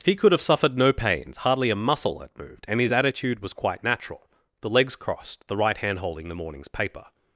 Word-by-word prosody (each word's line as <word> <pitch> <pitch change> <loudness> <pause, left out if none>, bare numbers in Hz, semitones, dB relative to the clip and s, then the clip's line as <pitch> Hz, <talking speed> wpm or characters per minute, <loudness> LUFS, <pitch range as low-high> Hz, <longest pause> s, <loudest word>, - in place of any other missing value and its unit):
He 185 - +4
could 205 +1 +6
have 170 -3 +4
suffered 150 -5 +3
no 130 +1 +6
pains, 110 -3 -2
hardly 130 -1 +2
a 110 - +2
muscle 105 +3 0
had - - -17
moved, - - -16
and 105 +3 -1
his 120 0 +3
attitude 130 -2 +1
was 95 - -6
quite - - -4
natural, - - -3 0.3
the 110 - -5
legs 125 +3 +4
crossed, - - -8
the 100 - -5
right 110 -1 +2
hand 100 -2 -2
holding 80 -3 -7
the 85 - -9
morning's 80 -5 -11
paper. - - -6
120 Hz, 220 wpm, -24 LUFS, 100-130 Hz, 0.3 s, could